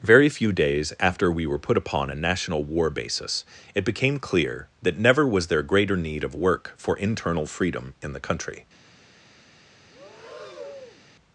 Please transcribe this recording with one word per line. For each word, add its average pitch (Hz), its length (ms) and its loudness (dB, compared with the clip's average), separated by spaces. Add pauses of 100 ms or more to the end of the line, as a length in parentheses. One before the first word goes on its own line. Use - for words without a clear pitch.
Very 135 260 8
few 110 220 0
days 76 480 0
after 90 320 2
we 82 140 -2
were 71 140 -2
put 117 180 0
upon 71 320 -2
a 69 80 -6
national 82 480 -2
war 80 260 0
basis - 540 -6 (320)
it 101 80 0
became 131 340 0
clear 67 520 -2 (120)
that 85 160 0
never 127 300 4
was 92 200 0
there 80 140 0
greater 95 360 2
need 78 260 -4
of 67 100 -6
work 87 440 0
for - 180 -2
internal 85 500 -2
freedom 67 560 -4
in 71 120 -8
the 65 120 -12
country. - 380 -6 (2750)